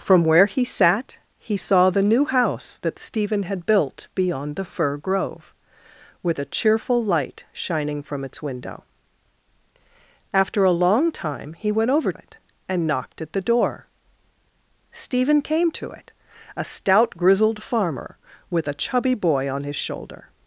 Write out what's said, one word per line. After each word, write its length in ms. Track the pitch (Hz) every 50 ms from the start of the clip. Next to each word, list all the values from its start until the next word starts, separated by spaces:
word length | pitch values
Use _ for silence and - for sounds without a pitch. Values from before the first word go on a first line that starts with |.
From 240 | - - 190 180 165
where 220 | 160 160 165 196
he 180 | 202 - 262 247
sat 540 | - - - 185 170 185 226 - - - _ _ _ _
he 180 | _ _ - 208
saw 360 | 185 - - 202 180 180 185
the 100 | 175 196
new 240 | 196 208 220 254 294
house 540 | - 262 254 247 180 123 120 - - - -
that 160 | - 165 -
Stephen 460 | - - - - 220 208 190 214 208 190
had 240 | 170 202 180 170
built 400 | - 220 202 151 135 _ - - _ _
beyond 400 | - 185 185 156 135 143 147 147
the 100 | 190 190
fir 320 | - - - 160 143 143
grove, 560 | 147 - 185 190 196 160 127 - - - - _ _ _ _ _ _ _ - - - - - _ _ -
with 160 | 175 160 -
a 120 | 143 -
cheerful 540 | - - - 220 220 226 - - 247 240 226
light 380 | 208 175 156 131 - - - - _ _
shining 480 | - - - 175 156 147 147 147 147
from 220 | 143 - 147 139 135
its 180 | 131 - -
window. 440 | - 143 127 127 127 95 98 - _ _ _ _ _ _ _ _ _ _ _ _ _ _ _ _ _ _ _ _ _ _ _ _ _ _ _ _ _ _ -
After 300 | 190 190 - - 208 196
a 160 | 185 175 170
long 320 | 180 180 202 247 320 339
time 420 | - - - 156 139 - - 147 165
he 180 | _ - 208
went 200 | 208 220 226 240
over 200 | 269 320 277 202
it 260 | - - _ _ - - _ _ _ _ _ -
and 200 | 190 180 165 156
knocked 340 | 143 131 123 - _ -
at 120 | 160 - -
the 80 | 196
door. 440 | 185 - 233 247 208 143 117 - - _ _ _ _ _ _ _ _ _ _ _ _ _ _ _ _ _ _ _ _ _
Stephen 520 | - - - - - 247 254 269 302 302
came 280 | 285 - 311 320 349 330
to 220 | 330 - 160 -
it, 180 | - - _ - _ _ _ _ - - - - -
a 80 | 165 160
stout 460 | - - - _ 196 190 208 233 233
grizzled 520 | - 160 170 185 196 190 214 220 226 214
farmer, 560 | - - 247 226 196 170 147 - - - - _ _ - - - _ _
with 160 | 175 170 156
a 80 | 151 143
chubby 400 | - - - - 247 220 254 254
boy 340 | 208 185 170 147 135 135 139
on 140 | 131 143
his 140 | 139 143 147
shoulder. 540 | - - - - - - - - - - _ _ _ _